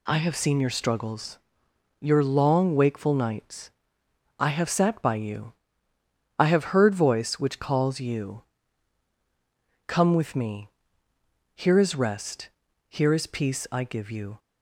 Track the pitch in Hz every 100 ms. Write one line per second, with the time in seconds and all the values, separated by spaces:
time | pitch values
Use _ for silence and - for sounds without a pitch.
0 | - 156 170 151 151 143 131 - - 113
1 | 110 110 - - _ _ _ _ _ _
2 | 143 147 139 139 143 165 185 143 139 -
3 | 151 143 117 110 _ - - _ _ _
4 | _ _ _ - 143 147 170 - 196 220
5 | 127 110 107 107 110 _ _ _ _ _
6 | _ _ _ - 151 165 - 185 208 190
7 | 147 113 - - 135 - - 135 131 131
8 | 123 113 98 104 _ _ _ _ _ _
9 | _ _ _ _ _ _ _ _ - -
10 | 175 170 151 139 117 104 107 _ _ _
11 | _ _ _ _ _ - 180 185 190 156
12 | 117 104 - - - _ _ _ _ -
13 | 151 156 - - 139 135 - 127 127 113
14 | 104 110 101 104 _ _